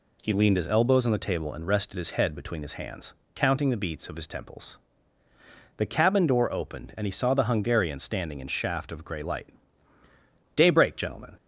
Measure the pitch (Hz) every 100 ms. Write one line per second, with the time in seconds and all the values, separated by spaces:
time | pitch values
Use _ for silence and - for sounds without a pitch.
0 | _ _ - 98 107 92 80 110 120 131
1 | 117 107 - 85 76 78 82 101 - 87
2 | 85 - 92 73 - 80 73 - 64 -
3 | - _ _ - 135 135 143 113 95 76
4 | - 78 82 67 - - - - _ _
5 | _ _ _ _ - - - - 107 -
6 | 170 202 165 123 120 92 80 65 60 -
7 | 104 - 127 135 113 113 104 117 87 71
8 | - 104 82 71 65 - 98 85 - 80
9 | - 78 76 73 - _ _ _ _ _
10 | _ _ _ _ _ - 175 160 98 -
11 | 85 53 - 90